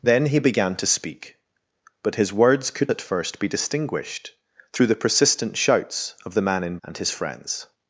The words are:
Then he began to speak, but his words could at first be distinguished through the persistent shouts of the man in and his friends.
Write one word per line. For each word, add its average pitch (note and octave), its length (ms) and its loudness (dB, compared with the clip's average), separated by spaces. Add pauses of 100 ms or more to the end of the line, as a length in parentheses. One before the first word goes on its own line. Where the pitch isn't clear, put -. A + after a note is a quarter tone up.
Then B2 240 4
he D3 120 2
began G#2+ 380 2
to - 80 -6
speak, - 520 -6 (640)
but G#2 120 0
his G2+ 180 0
words B2 380 4
could - 200 -2
at A2+ 100 -2
first - 400 -6
be G2+ 80 0
distinguished - 840 -6 (400)
through B2 160 4
the A2 80 4
persistent - 600 0
shouts - 580 0 (120)
of F2+ 80 -12
the G#2 80 2
man F#2+ 220 0
in F2 180 -6
and E2+ 160 -14
his F#2 120 -4
friends. - 560 -8 (240)